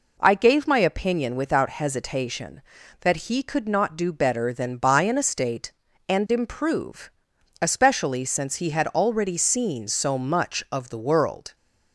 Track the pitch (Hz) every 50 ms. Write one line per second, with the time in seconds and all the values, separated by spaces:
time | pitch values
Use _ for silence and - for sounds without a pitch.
0 | _ _ _ _ - 190 202 196 - 226 277 302 285 311 285 247 190 156 - -
1 | - 190 180 170 135 117 123 127 135 135 151 135 135 123 - - 151 147 135 127
2 | - - - 131 131 120 - - 117 76 - - _ _ - - - - - _
3 | - 180 180 160 - - 226 269 269 - - 285 220 214 208 202 208 - 160 160
4 | 175 180 160 - 147 127 120 117 117 123 123 - 127 123 127 123 135 131 135 143
5 | 175 214 240 285 277 - - - 131 120 117 113 - - _ _ _ _ _ _
6 | _ - 190 196 208 - 233 240 240 - - - 294 330 294 151 76 62 - -
7 | - - _ _ _ _ _ _ _ _ _ _ 175 170 - - 262 269 262 -
8 | - 147 127 127 131 - - - 139 135 - - 180 160 147 160 151 - - 156
9 | 196 233 220 220 208 190 175 170 - - - 240 247 208 147 117 107 104 - -
10 | - 143 135 131 127 135 165 175 151 - - - - _ - 135 123 123 - 110
11 | 110 135 156 165 135 - 50 - - - _ _ _ _ _ _ _ _